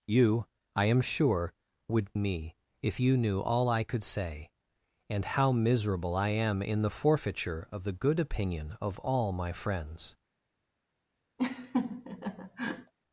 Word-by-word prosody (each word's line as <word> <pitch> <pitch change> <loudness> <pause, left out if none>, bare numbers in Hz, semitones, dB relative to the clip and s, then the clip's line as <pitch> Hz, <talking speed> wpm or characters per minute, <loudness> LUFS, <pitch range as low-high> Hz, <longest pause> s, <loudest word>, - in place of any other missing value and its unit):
You, 115 -1 +5 0.3
I 100 - +4
am 120 +4 +6
sure, 110 - +2 0.3
would 110 -3 +1
me, 90 -6 -2 0.3
if - - -1
you 130 +1 +5
knew 105 -6 +2
all 120 +3 +2
I 115 -1 +3
could 110 -1 -3
say, 85 -7 -1 0.6
and 100 -2 -2
how 135 +5 +3
miserable 105 -7 +2
I 100 +2 +2
am 105 -2 +1
in 105 +1 0
the 105 - +2
forfeiture 100 - 0
of 105 -3 -8
the 100 -2 -3
good 145 - +2
opinion 90 - -3
of 100 -2 -4
all 125 -6 +1
my 90 -1 -3
friends. 80 -4 -4
105 Hz, 135 wpm, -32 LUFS, 90-120 Hz, 0.6 s, am